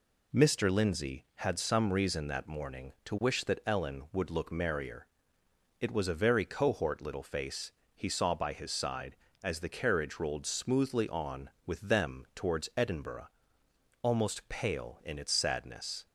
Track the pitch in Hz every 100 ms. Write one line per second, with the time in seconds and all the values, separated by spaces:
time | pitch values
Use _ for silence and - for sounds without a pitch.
0 | _ _ _ 117 147 - 98 95 107 78
1 | 69 65 _ - 98 87 - 113 110 95
2 | 95 82 73 67 - 78 69 65 67 -
3 | - 104 120 127 - 95 - 104 76 67
4 | 69 95 87 82 76 82 85 73 65 58
5 | - _ _ _ _ _ _ _ 120 113
6 | 92 80 107 120 87 - 143 - 78 73
7 | 71 71 - 73 67 - - _ _ _
8 | 95 - 92 82 76 73 76 - 73 65
9 | 65 - _ _ 95 82 87 - 127 90
10 | 76 - 78 73 - - - 131 135 123
11 | 110 82 73 67 69 _ - 90 101 110
12 | 76 65 - - 92 82 - - 120 85
13 | 65 60 - _ _ _ _ _ _ _
14 | 120 117 107 - _ - 113 71 58 -
15 | - 73 - - 76 64 60 55 - -
16 | -